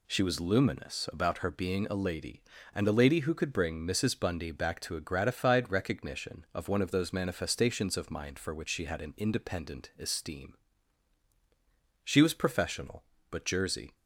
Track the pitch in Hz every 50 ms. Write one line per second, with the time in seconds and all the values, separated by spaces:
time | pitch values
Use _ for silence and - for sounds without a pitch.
0 | _ - - - 98 90 80 78 85 87 101 123 139 110 67 - - - - -
1 | - - - 76 90 87 85 - - 90 78 - 90 90 92 98 101 - 104 98
2 | 95 90 82 78 71 64 - - _ - - - - - - 101 104 107 104 117
3 | 123 135 160 170 131 156 165 - 170 147 - 98 87 80 80 80 80 85 - -
4 | - 127 - - - 90 85 82 82 85 76 - 87 85 85 - - - 90 78
5 | 78 - 92 90 101 123 - - - 127 123 127 120 95 95 95 - - - -
6 | - - 73 - - - - - - _ - - 90 - 98 101 95 90 - 92
7 | 90 - - 92 92 90 90 - 90 85 - - 117 120 - - 110 92 - 90
8 | 80 - 80 76 73 71 71 - - 87 78 78 80 - - - 80 78 82 80
9 | 80 76 69 - 104 107 107 113 - - 95 87 76 69 78 - - - _ -
10 | 87 - - - - - 76 69 69 - - _ _ _ _ _ _ _ _ _
11 | _ _ _ _ _ _ _ _ _ _ _ _ _ _ _ _ _ _ _ _
12 | _ - - 143 151 165 - - - - - - 85 - - - 71 69 - -
13 | _ _ _ _ _ _ - 82 - - 92 92 95 87 - 58 57 69 _ _
14 | _